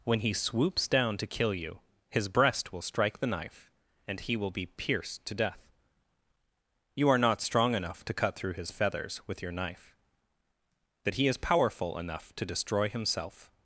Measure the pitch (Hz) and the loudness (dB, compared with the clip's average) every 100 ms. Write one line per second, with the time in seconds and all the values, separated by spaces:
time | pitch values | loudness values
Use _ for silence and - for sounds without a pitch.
0 | - 113 110 98 - 113 165 - - 135 | 2 2 2 -2 -2 0 0 0 2 2
1 | 120 101 107 - 113 92 80 82 _ _ | 2 -2 -6 -2 0 0 -6 -10 _ _
2 | _ 120 98 120 135 - - 90 - - | _ -2 2 4 4 4 -6 -8 -4 2
3 | 107 - 127 90 80 - - _ _ _ | 2 2 -2 -2 -4 -12 -20 _ _ _
4 | - 95 - 117 98 95 92 - - 110 | -8 -8 -4 -2 -2 -4 -8 -8 -2 -2
5 | - - - 107 107 - _ _ _ _ | -4 -12 -10 -2 -2 -4 _ _ _ _
6 | _ _ _ _ _ _ _ _ _ - | _ _ _ _ _ _ _ _ _ 2
7 | 143 127 120 107 - 117 120 110 95 - | 4 6 6 4 2 2 4 2 -4 -8
8 | - - 104 - 95 87 85 - 101 76 | -8 0 0 0 -6 -4 -8 0 0 0
9 | - - - 95 90 87 90 87 - _ | -8 -10 -8 -8 -6 -6 -6 -8 -20 _
10 | _ _ _ _ _ _ _ _ _ _ | _ _ _ _ _ _ _ _ _ _
11 | - 101 135 123 - 170 120 - 87 85 | -4 0 0 0 2 4 4 0 -6 -4
12 | 87 80 - - 92 87 - 101 104 117 | -6 -8 -10 -8 -6 -6 -2 0 0 -2
13 | 110 - 85 - - _ | -4 -4 -6 -14 -20 _